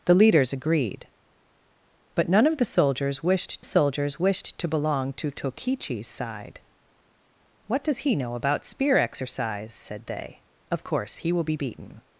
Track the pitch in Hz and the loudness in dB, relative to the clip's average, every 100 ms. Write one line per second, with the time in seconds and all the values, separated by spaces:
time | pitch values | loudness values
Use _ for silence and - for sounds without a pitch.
0 | - 180 220 170 131 135 160 165 113 - | 4 6 8 6 2 -2 0 0 -2 -6
1 | - _ _ _ _ _ _ _ _ _ | -16 _ _ _ _ _ _ _ _ _
2 | _ - 160 190 277 311 247 - 143 131 | _ -2 2 4 4 2 2 4 2 2
3 | 139 139 170 185 - - - 180 147 139 | -2 -2 0 0 -2 -6 0 2 2 2
4 | 143 - 185 185 - - 156 156 151 139 | -4 2 0 0 -6 -6 -2 0 0 0
5 | 131 - 147 - 139 - - 262 - 113 | -2 -4 -6 -4 -6 -4 -4 -4 -4 -6
6 | 117 - 120 107 107 - _ _ _ _ | -6 -6 -8 -8 -12 -16 _ _ _ _
7 | _ _ _ _ _ _ - 240 - 277 | _ _ _ _ _ _ -4 -2 0 0
8 | 294 165 123 120 135 147 - - 277 208 | 0 0 0 -2 -2 0 -2 -2 2 2
9 | 117 - 127 - 117 104 110 - - 107 | 2 -2 -4 -4 -4 -4 -6 -6 -6 -8
10 | 117 110 - - _ _ _ 170 - 139 | -8 -8 -10 -16 _ _ _ -8 -2 -2
11 | 104 - 165 175 156 156 135 - 98 104 | 0 -2 0 -2 -2 -2 -4 -6 -16 -16
12 | _ | _